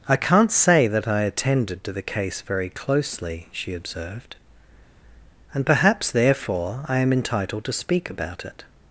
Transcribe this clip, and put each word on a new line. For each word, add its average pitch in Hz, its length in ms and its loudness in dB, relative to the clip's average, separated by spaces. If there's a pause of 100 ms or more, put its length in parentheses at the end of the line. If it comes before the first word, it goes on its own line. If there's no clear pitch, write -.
"I 139 80 4
can't 202 360 4
say 160 360 6
that 107 200 0
I 104 140 2
attended 104 640 0
to 98 100 -8
the 95 80 -6
case 95 400 -6
very 95 280 -4
closely," 90 800 -4
she - 220 -8
observed, 85 600 -10 (1200)
"and 139 120 -2
perhaps, 160 460 4
therefore, 117 760 0
I 131 100 0
am 131 140 2
entitled 110 540 -2
to 123 80 -4
speak - 360 -2
about - 360 -8
it." - 180 -14 (260)